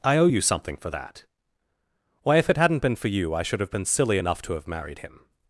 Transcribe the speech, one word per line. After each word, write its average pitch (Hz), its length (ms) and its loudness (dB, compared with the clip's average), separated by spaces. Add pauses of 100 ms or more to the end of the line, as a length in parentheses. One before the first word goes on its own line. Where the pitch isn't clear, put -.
I 139 140 2
owe 170 100 6
you 120 160 4
something 78 360 -2
for 87 120 -8
that. - 340 -12 (960)
Why, 147 160 4
if 160 120 2
it 143 80 4
hadn't 165 240 2
been 123 140 0
for - 120 -4
you 92 260 0
I 82 80 -2
should 98 180 -4
have 101 120 -4
been 98 140 -4
silly 113 320 2
enough 87 260 0
to - 120 -8
have 78 140 -8
married 76 320 -10
him. - 220 -18 (300)